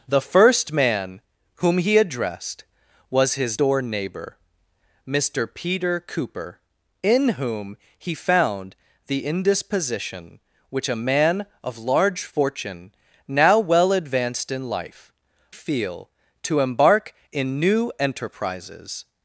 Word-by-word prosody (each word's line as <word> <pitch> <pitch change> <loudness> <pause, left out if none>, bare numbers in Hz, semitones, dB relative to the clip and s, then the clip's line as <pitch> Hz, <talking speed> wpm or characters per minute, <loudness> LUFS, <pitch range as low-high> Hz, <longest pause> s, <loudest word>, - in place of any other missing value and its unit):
The 140 +1 +3
first 195 - +6
man 105 -10 0 0.4
whom 175 0 +2
he 205 +4 +4
addressed 175 - -1 0.4
was 130 0 +3
his 125 -5 -2
door 135 -2 +2
neighbor, 105 -5 -7 0.7
Mister 140 -3 0
Peter 175 +2 -3
Cooper, 175 - -8 0.4
in 250 +6 +4
whom 110 - -6 0.2
he 170 -2 -6
found 105 - 0 0.3
the 135 -1 -3
indisposition 170 - -2 0.3
which 135 +1 -3
a 125 - -2
man 150 - +1 0.2
of 125 -2 -8
large 175 - +1
fortune 105 - -4 0.3
now 150 +10 +6
well 180 -2 +4
advanced 130 -9 -2
in 130 -1 -5
life - - -8 0.4
feel - - -6 0.3
to 150 - +1
embark 140 - +4 0.2
in 135 -1 -3
new 220 +7 +2
enterprises. 95 -9 -6
140 Hz, 110 wpm, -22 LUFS, 120-180 Hz, 0.7 s, first